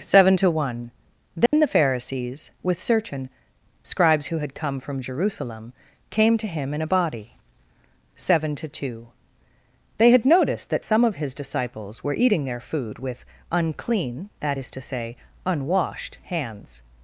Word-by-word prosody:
Seven 190 -1 +8
to 185 0 +5
one 125 -7 -3 0.5
Then 245 - +4
the 305 - +5
Pharisees, 130 - 0
with 180 -1 -1
certain 215 - 0 0.6
Scribes 160 -4 +3
who 165 - -2
had 150 -3 -5
come 140 -3 -4
from 135 0 -6
Jerusalem, 125 - -4 0.4
came 225 +1 +4
to 215 -1 -3
Him 145 -6 -4
in 150 - -3
a 160 - -1
body. 160 - -1 0.8
Seven 155 -4 +2
to 155 - -6
two 125 -6 -6 0.9
They 235 +2 +8
had 245 -2 +6
noticed 330 +7 +3
that - - -1
some 220 +2 +3
of 230 -4 +2
His 140 -4 -2
disciples 120 -6 -4
were 145 - -1
eating 215 - +3
their 120 -2 -4
food 120 -5 -6
with 130 -2 -7 0.2
'unclean' 170 - -2
(that 140 -2 -2
is 135 -3 -1
to 130 - -3
say, 120 -3 -1 0.3
unwashed) 180 +1 -1
hands. 105 - -6
150 Hz, 150 wpm, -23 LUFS, 125-185 Hz, 0.9 s, Seven